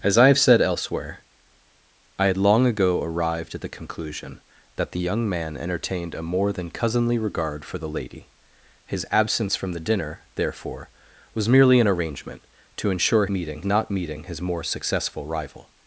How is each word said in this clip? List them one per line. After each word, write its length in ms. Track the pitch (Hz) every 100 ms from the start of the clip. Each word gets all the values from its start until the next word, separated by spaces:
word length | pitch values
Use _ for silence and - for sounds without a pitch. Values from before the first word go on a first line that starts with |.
As 140 | 101 104
I 120 | 131
have 100 | 139
said 240 | - 113
elsewhere, 560 | 87 87 - 80 73 - _ _ _ _ _ _ _ _ _ -
I 80 |
had 120 | 98 95
long 280 | 101 110
ago 380 | 127 104 92 87
arrived 500 | 78 82 82 82 82
at 80 | -
the 80 | -
conclusion 720 | - 80 - 78 - 71 - _ _ _
that 180 | - 87
the 60 | 92
young 300 | 87 107 113
man 260 | 90 80
entertained 600 | 73 85 87 - 92 85
a 80 | 82
more 280 | 82 90 101
than 200 | 95 87
cousinly 480 | - 117 117 120 120
regard 440 | 110 - 80 73
for 140 | - 87
the 120 | 78
lady; 400 | 76 65 - - _ _ _ _ _
his 220 | - 95 -
absence 440 | 104 110 - 101
from 180 | - 95
the 60 | 85
dinner, 420 | 80 110 78 76 - -
therefore, 520 | 82 - 76 67 69 _ - - _
was 140 | 113 107
merely 320 | 131 131 127
an 80 | 107
arrangement 540 | 90 80 73 - - _ _ _ -
to 140 | 104
ensure 360 | 95 - 113 98
meeting 320 | 98 78 73
not 280 | 95 104 -
meeting 320 | 98 82 76
his 180 | 80 85
more 220 | 90 85
successful 640 | - - - 92 - - 73
rival. 420 | 80 76 - - _